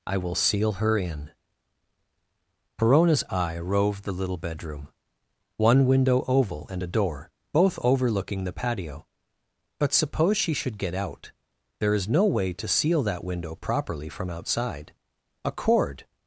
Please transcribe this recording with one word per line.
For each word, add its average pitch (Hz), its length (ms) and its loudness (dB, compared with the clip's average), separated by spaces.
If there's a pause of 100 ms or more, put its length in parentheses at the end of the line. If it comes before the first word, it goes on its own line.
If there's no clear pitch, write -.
"I 98 120 -2
will 90 180 -2
seal 107 380 0
her 110 240 0
in." 80 340 -4 (1500)
Perona's 147 520 4
eye 85 300 -2
roved 98 440 0
the 101 80 -4
little 92 260 -2
bedroom. 80 520 -8 (680)
One 123 300 6
window 127 400 4
oval 104 420 0
and 90 140 -4
a 87 60 -4
door, 87 420 -2 (220)
both 180 320 2
overlooking 117 600 0
the 90 80 -2
patio. 90 540 -6 (720)
"But 143 160 0
suppose 170 440 0
she - 160 -2
should 113 240 -4
get 87 160 -4
out? - 380 -6 (480)
There 107 140 2
is 98 140 0
no 151 180 2
way 101 280 0
to 110 140 -8
seal 151 360 2
that 90 200 -2
window 85 300 -4
properly 82 560 -4
from 90 200 -6
outside. 85 640 -6 (500)
A 139 80 -2
cord!" 131 540 0 (200)